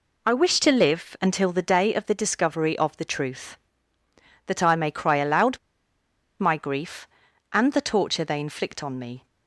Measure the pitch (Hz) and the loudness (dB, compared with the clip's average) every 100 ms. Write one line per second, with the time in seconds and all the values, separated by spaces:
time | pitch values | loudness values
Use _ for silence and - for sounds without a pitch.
0 | _ _ - 247 349 - 311 254 156 165 | _ _ -2 2 2 4 4 6 4 2
1 | - - 185 185 190 175 175 180 208 214 | -6 -2 0 2 0 0 2 2 2 -2
2 | - 202 214 - 165 165 156 - 151 - | -2 -2 -2 0 0 0 -2 0 -2 -2
3 | 160 - 135 131 - - _ _ _ _ | -8 -4 -6 -6 -16 -20 _ _ _ _
4 | _ _ _ _ - 185 175 165 156 - | _ _ _ _ -8 0 2 2 0 -2
5 | 165 143 147 156 233 254 _ _ _ _ | 0 2 2 2 2 0 _ _ _ _
6 | _ _ _ _ 180 156 143 139 170 - | _ _ _ _ -2 0 -4 -6 -6 -14
7 | - _ _ _ _ 202 262 277 - 208 | -20 _ _ _ _ 0 2 0 0 -2
8 | - - 156 147 147 - - - 143 131 | 0 -4 -4 -4 -6 -6 -8 -8 -10 -10
9 | 120 127 _ _ | -10 -14 _ _